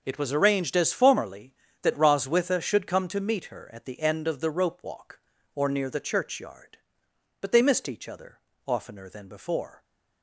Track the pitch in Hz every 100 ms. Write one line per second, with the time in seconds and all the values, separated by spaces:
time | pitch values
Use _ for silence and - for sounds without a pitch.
0 | - 135 135 147 202 202 170 180 175 -
1 | 262 220 107 101 123 _ _ _ 156 151
2 | 151 147 131 170 170 185 - 208 - 185
3 | 185 202 196 220 - 92 - 117 - 127
4 | 156 160 156 139 156 151 180 - 90 -
5 | _ - _ _ _ - 143 139 135 139
6 | - 202 156 - 87 65 - - _ _
7 | _ _ _ _ 190 240 262 247 - 110
8 | - 104 - _ _ _ - 120 - 104
9 | 95 104 98 104 - 160 76 - _ _
10 | _ _